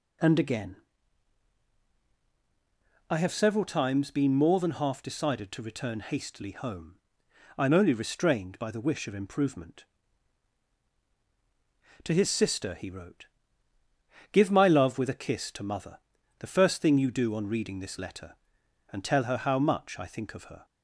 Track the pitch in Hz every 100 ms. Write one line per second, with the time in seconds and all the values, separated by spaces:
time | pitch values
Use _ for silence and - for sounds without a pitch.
0 | _ _ 160 160 143 117 92 95 _ _
1 | _ _ _ _ _ _ _ _ _ _
2 | _ _ _ _ _ _ _ _ _ _
3 | _ 160 175 - 214 214 185 165 131 135
4 | 139 143 139 135 151 185 170 135 143 127
5 | - - 151 113 101 - 110 - 127 110
6 | - 147 - - 98 - 127 92 80 -
7 | _ _ _ _ - - 135 170 202 110
8 | 110 - 170 120 92 95 110 110 127 143
9 | - 101 98 - 143 - 82 - _ _
10 | _ _ _ _ _ _ _ _ _ _
11 | _ _ _ _ _ _ _ _ _ -
12 | - 165 170 - - - 101 85 98 92
13 | 87 - - _ _ _ _ _ _ _
14 | _ - - 190 196 196 196 151 131 123
15 | 127 - - 113 - - 101 101 - -
16 | _ _ _ _ - - 185 - 165 139
17 | 135 123 117 110 101 113 101 95 95 -
18 | 92 - 78 _ _ _ _ _ _ 101
19 | - 139 120 127 139 135 151 123 - -
20 | 92 - 107 87 - - _ _